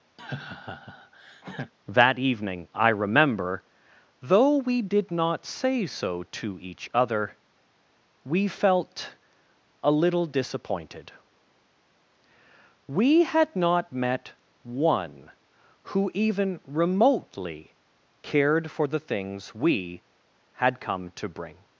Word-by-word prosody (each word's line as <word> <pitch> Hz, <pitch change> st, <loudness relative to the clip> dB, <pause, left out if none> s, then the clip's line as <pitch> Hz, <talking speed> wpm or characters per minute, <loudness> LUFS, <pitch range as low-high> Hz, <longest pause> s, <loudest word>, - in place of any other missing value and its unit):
That 125 Hz, +1 st, +6 dB
evening 105 Hz, -10 st, -2 dB
I 115 Hz, +1 st, +5 dB
remember, 105 Hz, -3 st, +2 dB, 0.6 s
though 245 Hz, -, +5 dB
we 250 Hz, -3 st, 0 dB
did 205 Hz, -1 st, 0 dB
not 165 Hz, -1 st, -1 dB
say 260 Hz, -5 st, -1 dB
so 90 Hz, -, -5 dB
to 95 Hz, +2 st, -8 dB
each 90 Hz, -1 st, -12 dB
other, 115 Hz, -4 st, +1 dB, 0.9 s
we 180 Hz, +9 st, 0 dB
felt 185 Hz, -1 st, 0 dB, 0.7 s
a 145 Hz, -, +5 dB
little 175 Hz, +3 st, +2 dB
disappointed. 130 Hz, -, -6 dB, 1.8 s
We 270 Hz, -, +5 dB
had 315 Hz, -1 st, +2 dB
not 175 Hz, -3 st, +1 dB
met 125 Hz, 0 st, -3 dB, 0.3 s
one 120 Hz, -, -1 dB, 0.6 s
who 195 Hz, 0 st, 0 dB
even 200 Hz, -3 st, 0 dB
remotely 155 Hz, -, 0 dB, 0.5 s
cared 150 Hz, +2 st, +2 dB
for 150 Hz, -3 st, -1 dB
the 155 Hz, +2 st, -2 dB
things 100 Hz, -9 st, -7 dB
we 95 Hz, -, -1 dB, 0.5 s
had 125 Hz, 0 st, +1 dB
come 90 Hz, -1 st, -6 dB
to -, -, -8 dB
bring. -, -, -13 dB
145 Hz, 95 wpm, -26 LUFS, -, 1.8 s, That